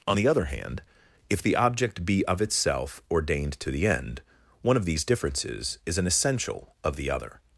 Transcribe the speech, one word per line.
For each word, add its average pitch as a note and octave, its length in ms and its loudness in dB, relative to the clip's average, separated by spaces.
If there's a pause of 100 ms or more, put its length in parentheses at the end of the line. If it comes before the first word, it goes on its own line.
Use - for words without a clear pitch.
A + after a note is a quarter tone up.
On G2+ 100 2
the G#2+ 120 4
other C#3 180 4
hand, A#1+ 360 -8 (460)
if G2+ 140 0
the - 140 2
object A#2+ 500 2
be G2 200 2
of F#2 140 0
itself C#2 720 -2
ordained D2+ 500 0
to - 100 -4
the C#2+ 160 0
end, B1 360 -2 (400)
one B2+ 140 4
of G#2 100 2
these D#2+ 180 0
differences C2+ 840 -2
is E2+ 120 -2
an F#2 80 0
essential - 800 -2
of C2 140 -2
the C#2 140 -2
other. A#1 300 -6 (160)